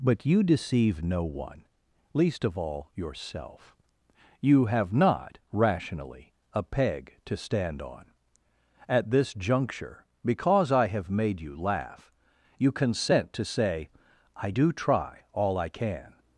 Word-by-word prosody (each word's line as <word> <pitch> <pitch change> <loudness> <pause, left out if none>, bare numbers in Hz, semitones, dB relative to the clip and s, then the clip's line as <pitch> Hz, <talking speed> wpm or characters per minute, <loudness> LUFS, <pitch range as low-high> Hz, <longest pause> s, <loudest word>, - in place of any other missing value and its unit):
But 125 -4 +2
you 180 +9 +5
deceive 125 - +3
no 85 0 -1
one, 70 -3 -9 0.5
least 165 -1 +2
of 110 -8 -1
all 75 -2 -6
yourself. - - -10 0.6
You 135 -1 +6
have 110 -4 0
not, - - +3
rationally, 85 - -2 0.2
a - - -1
peg - - -2
to - - -4
stand 80 -5 -4
on. 65 -2 -14 0.8
At 110 - +2
this 135 -1 +3
juncture, 125 +4 -2 0.2
because 175 - +3
I 125 -4 +5
have 100 -2 -6
made 105 -2 0
you 75 -3 -12
laugh, 95 0 -5 0.5
you 135 +2 +4
consent 130 -6 +2
to - - -4
say: 80 -2 -2 0.5
'I 100 - -5
do 145 - +3
try, - - -1
all 95 -2 0
I 85 -1 -2
can. - - -6
105 Hz, 135 wpm, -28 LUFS, 85-130 Hz, 0.8 s, You